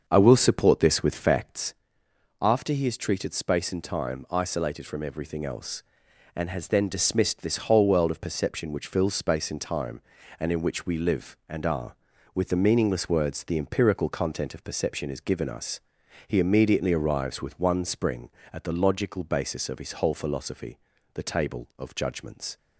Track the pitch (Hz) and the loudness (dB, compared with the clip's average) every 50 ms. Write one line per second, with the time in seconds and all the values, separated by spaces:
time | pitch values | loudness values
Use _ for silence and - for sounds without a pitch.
0 | _ _ 85 101 98 113 131 123 - - 95 - - 95 73 - - 80 - - | _ _ 6 8 10 10 10 10 8 4 2 6 6 6 6 6 6 4 4 4
1 | - 73 - - - 85 73 - - _ _ - - - - _ _ _ _ _ | 0 0 -2 2 2 2 2 2 0 _ _ -8 -8 -8 -10 _ _ _ _ _
2 | _ _ _ _ _ _ _ _ - 104 117 127 - - 147 139 139 127 113 - | _ _ _ _ _ _ _ _ 0 0 0 0 -2 -4 -2 -2 -2 -2 -4 -4
3 | - - 101 95 - 90 - - - - 90 90 87 - 92 85 - - 90 82 | -2 -2 -2 -2 -2 -6 -6 -6 -2 0 0 0 0 -2 -6 -6 -6 -6 -6 -4
4 | 67 62 65 67 65 _ 87 90 90 87 - 85 82 73 73 - 71 - - 76 | -4 -4 -6 -8 -8 _ -2 -2 -2 -2 -2 -2 -2 -2 -4 -6 -10 -8 -8 -6
5 | 76 71 67 78 71 - - 76 76 69 62 57 - - - - _ _ _ _ | -6 -6 -6 -8 -10 -8 -8 -8 -6 -6 -8 -8 -10 -10 -10 -10 _ _ _ _
6 | _ _ _ _ _ _ _ - 87 87 95 92 85 - 110 101 101 92 92 90 | _ _ _ _ _ _ _ -6 -6 -6 -6 -8 -2 2 2 2 2 0 -2 0
7 | - - - 117 104 - - _ - 82 - - - - 113 107 104 101 95 90 | -2 2 2 2 2 2 -2 _ -6 -6 -6 -6 2 4 6 6 6 6 6 4
8 | 85 82 80 - - 87 - - - - - - - 78 73 71 - - - 95 | 4 2 -2 -4 -6 -8 -4 -2 -4 -4 -4 -6 -8 -6 -6 -8 -8 -2 0 0
9 | 95 101 - - - - 82 80 - - 78 73 - - 85 76 65 58 57 57 | 0 2 0 -2 0 0 0 0 -2 -6 -8 -8 -6 -4 -4 -4 -4 -6 -8 -14
10 | _ _ _ _ - - - _ 82 82 87 82 82 82 - - - 92 87 80 | _ _ _ _ -20 -20 -8 _ -2 -2 0 0 0 -2 -4 -4 -4 -4 -2 0
11 | 85 87 78 64 - - - _ _ - 78 80 76 85 78 65 60 57 - _ | 0 0 0 -2 -4 -14 -20 _ _ -10 -8 -4 -2 -2 -2 -2 -6 -12 -16 _
12 | _ _ _ _ _ _ _ 92 92 - 90 87 98 104 113 120 110 104 95 87 | _ _ _ _ _ _ _ -2 -2 0 0 2 4 4 4 4 4 2 0 -2
13 | - - 85 78 76 73 69 - - - 82 78 73 - - - 123 110 95 - | 0 0 0 0 0 -2 -4 -6 -6 -4 -4 -4 -4 -2 0 2 4 4 4 2
14 | 85 76 - - 90 82 78 - 73 67 - - _ - - - - - - - | -2 -4 -2 -2 -4 -4 -2 -4 -6 -6 -8 -12 _ -8 -4 -4 -4 -4 -4 -4
15 | 78 71 69 65 _ - 95 82 82 65 57 57 - - - - _ _ _ _ | -8 -8 -8 -8 _ -2 0 0 -2 -6 -6 -8 -8 -10 -10 -10 _ _ _ _
16 | _ _ - - - _ - 95 87 90 101 110 110 104 104 - 82 92 87 80 | _ _ -20 -20 -8 _ 2 2 4 4 4 4 6 6 4 2 2 2 0 2
17 | 76 76 73 69 67 65 - - - 73 - - 87 90 87 92 90 - - _ | 2 0 0 0 -2 -4 -6 -8 -10 -10 -6 0 0 2 2 2 0 -2 -4 _
18 | - 78 62 60 62 - _ _ - - - 82 - 85 82 87 95 98 95 95 | -2 -2 -2 -4 -12 -16 _ _ -20 -14 -14 -10 -6 -6 -2 2 2 2 2 2
19 | 104 92 - 95 87 - 82 71 67 - - - - - 76 - 71 - - - | -4 -6 -6 -10 -4 -2 -2 -2 -2 -4 -6 -6 -6 -6 -8 -8 -10 -12 -4 -2
20 | - 82 73 - - 76 71 65 - - - - - - - _ _ _ _ _ | 0 0 0 -2 -4 -4 -4 -4 -6 -10 -12 -10 -12 -14 -14 _ _ _ _ _
21 | _ _ _ - - - - 87 78 69 64 60 60 _ _ - 67 65 - - | _ _ _ -10 -8 -4 -2 -2 -2 -2 -4 -10 -12 _ _ -12 -12 -10 -6 -4
22 | - 64 - - - 57 50 _ - - - _ _ _ _ | -4 -4 -6 -8 -14 -14 -14 _ -12 -12 -12 _ _ _ _